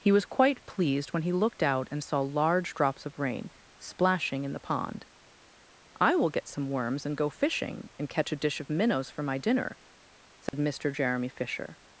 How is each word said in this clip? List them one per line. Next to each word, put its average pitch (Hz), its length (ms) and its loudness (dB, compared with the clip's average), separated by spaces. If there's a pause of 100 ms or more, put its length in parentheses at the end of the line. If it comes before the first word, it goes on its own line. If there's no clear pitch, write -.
He 202 100 6
was 202 140 6
quite 269 400 2
pleased 143 480 0
when 165 80 0
he 170 100 -2
looked 185 300 0
out 135 300 2
and 147 120 -4
saw 143 180 0
large 156 520 0
drops 139 320 0
of 143 140 -10
rain, 135 320 -4 (260)
splashing 175 640 0
in 139 80 -4
the - 160 -8
pond - 380 -4 (960)
"I 233 160 4
will 202 160 2
get - 160 -4
some 139 240 -4
worms 131 340 -2
and 147 100 -2
go 147 140 0
fishing - 720 -2
and 147 100 -4
catch - 220 0
a 156 100 -4
dish 147 180 0
of 139 80 -8
minnows 156 440 2
for - 100 -6
my 139 160 0
dinner," 214 400 0 (640)
said - 180 -4
Mister 147 320 0
Jeremy 127 400 0
Fisher. - 520 -8 (180)